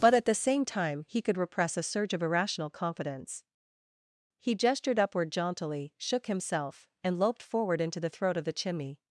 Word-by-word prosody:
But 230 +2 +10
at 240 - +4
the 225 - +6
same 265 +6 +3
time 160 - -2
he 230 +6 -1
could 210 -2 +1
repress 175 -1 0
a 170 - 0
surge 205 +4 0
of 175 - -3
irrational 170 -2 +1
confidence. 155 -7 -5 1.0
He 240 -2 +1
gestured 250 +3 +3
upward 185 -5 +2
jauntily, 155 -4 -3
shook 250 -1 -1
himself, 180 -8 -3
and 180 -1 0
loped 225 +5 +2
forward 215 -7 0
into 165 +1 -1
the 165 -1 -1
throat 180 +2 -1
of 165 - -2
the 160 - -1
chimney. 155 -5 -4
180 Hz, 185 wpm, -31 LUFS, 165-215 Hz, 1.0 s, But